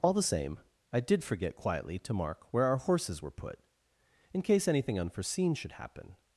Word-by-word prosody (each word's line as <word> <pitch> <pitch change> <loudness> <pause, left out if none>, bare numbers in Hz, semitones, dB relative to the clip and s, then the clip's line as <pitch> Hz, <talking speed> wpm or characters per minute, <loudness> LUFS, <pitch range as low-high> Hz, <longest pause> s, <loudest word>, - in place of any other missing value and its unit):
All 175 +2 +7
the 205 0 +3
same, 75 - 0 0.3
I 120 - +3
did 170 +5 +3
forget - - -3
quietly 90 +3 -3
to 115 - -5
mark 80 -1 -5
where 125 +2 +5
our 130 +1 +4
horses 130 - +1
were 75 -2 -10
put, - - -11 0.7
in 185 - -1
case 200 -2 +4
anything 135 - +2
unforeseen 100 - 0
should - - -8
happen." - - -15
130 Hz, 190 wpm, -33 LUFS, -, 0.7 s, All